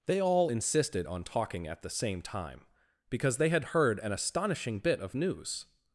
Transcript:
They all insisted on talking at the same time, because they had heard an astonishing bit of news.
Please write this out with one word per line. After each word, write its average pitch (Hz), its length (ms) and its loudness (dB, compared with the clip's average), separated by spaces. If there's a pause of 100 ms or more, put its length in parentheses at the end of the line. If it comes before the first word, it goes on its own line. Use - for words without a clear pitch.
They 190 160 2
all 180 300 4
insisted 113 580 2
on 87 180 -4
talking 95 440 -2
at 82 140 -8
the 90 80 -8
same 95 320 -2
time, 78 440 -8 (440)
because 123 280 0
they 156 120 4
had 160 260 0
heard 123 260 4
an 107 120 -4
astonishing 135 680 -2
bit 165 200 2
of 92 140 -6
news. 131 520 -4 (300)